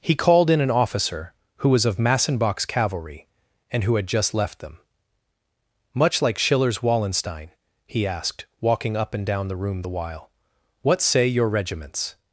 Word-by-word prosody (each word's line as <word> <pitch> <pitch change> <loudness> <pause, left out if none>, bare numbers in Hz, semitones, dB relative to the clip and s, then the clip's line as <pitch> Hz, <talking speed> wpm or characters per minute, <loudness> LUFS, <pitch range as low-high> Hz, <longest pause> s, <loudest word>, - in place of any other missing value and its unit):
He 165 - +2
called 175 +2 +5
in 160 -2 +5
an 135 -2 +1
officer 125 0 -1 0.2
who 140 - +2
was 125 -3 +4
of 110 -5 -1
Massenbach's 120 -3 +1
cavalry, 90 - -4 0.4
and 120 -3 -2
who 115 +3 +2
had 100 -3 -3
just 105 +2 0
left 105 -1 -3
them. - - -15 1.1
Much - - +2
like - - 0
Schiller's 130 -7 +2
Wallenstein, 95 -9 -1 0.3
he 105 -3 -3
asked, 90 -4 -5
walking 115 -1 -1
up 110 +1 -4
and 100 -4 -5
down 100 -1 -3
the 95 - -6
room 95 -1 -5
the 90 - -8
while, 85 -3 -9 0.5
"What - - +3
say 125 -1 +4
your 120 -2 +1
regiments?" 90 -9 -4
110 Hz, 165 wpm, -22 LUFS, 95-120 Hz, 1.1 s, called